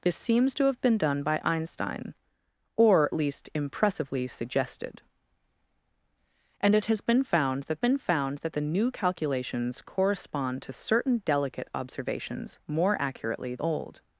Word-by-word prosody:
This 180 Hz, -1 st, +1 dB
seems 245 Hz, +3 st, +3 dB
to 280 Hz, -, +3 dB
have 275 Hz, -2 st, +2 dB
been 240 Hz, -3 st, +4 dB
done 145 Hz, -6 st, +1 dB
by 155 Hz, +1 st, +1 dB
Einstein, 165 Hz, 0 st, -3 dB, 0.6 s
or 200 Hz, -10 st, +7 dB
least 145 Hz, -3 st, -2 dB
impressively 145 Hz, -3 st, -1 dB
suggested: 125 Hz, +1 st, -4 dB, 1.6 s
and 205 Hz, +1 st, +5 dB
it 215 Hz, 0 st, +3 dB
has 220 Hz, -1 st, +2 dB
been 235 Hz, +5 st, +3 dB
found 140 Hz, -, +1 dB
that 155 Hz, -1 st, -4 dB
been 245 Hz, -, +2 dB
found 145 Hz, -, -1 dB
that 165 Hz, +1 st, -5 dB
the 150 Hz, -, -1 dB
new 180 Hz, +11 st, +1 dB
calculations 130 Hz, -, -2 dB
correspond 150 Hz, -9 st, -1 dB
to -, -, -8 dB
certain 235 Hz, -, +1 dB
delicate 145 Hz, -3 st, -1 dB
observations -, -, -6 dB
more 175 Hz, +7 st, +1 dB
accurately 125 Hz, -2 st, -3 dB
old. 160 Hz, 0 st, -3 dB
155 Hz, 135 wpm, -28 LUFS, 140-210 Hz, 1.6 s, or